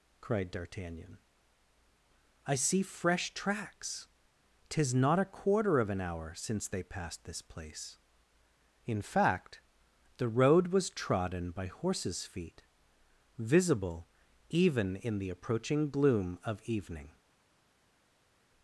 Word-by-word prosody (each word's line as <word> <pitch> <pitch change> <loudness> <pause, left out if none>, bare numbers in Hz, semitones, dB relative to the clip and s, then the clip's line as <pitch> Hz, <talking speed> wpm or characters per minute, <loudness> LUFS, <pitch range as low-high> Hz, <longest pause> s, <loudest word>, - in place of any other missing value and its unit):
cried 95 -3 -2
D'Artagnan; 85 -1 -11 1.3
"I 140 - +2
see 145 +8 +4
fresh 180 -2 0
tracks; 200 0 -4 0.6
'tis 145 -5 +1
not 140 +7 +5
a 195 -1 +1
quarter 200 +1 +3
of 110 -4 +2
an 95 -2 -3
hour 85 -3 -7
since 100 +4 -4
they 95 -3 -5
passed - - -10
this - - -8
place." 75 -2 -12 0.9
In 110 -4 -3
fact, - - +1 0.6
the 125 - -1
road 140 +10 +7
was 195 0 +3
trodden 90 - -2
by 95 +2 -7
horses' 175 - -3
feet, 90 -5 -13 0.7
visible 110 - +2 0.4
even 135 - +3
in 105 +1 -4
the 95 -1 -5
approaching 115 +11 -1
gloom 115 -11 +3
of 110 -4 -6
evening. 85 -10 -6
115 Hz, 115 wpm, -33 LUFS, -, 1.3 s, road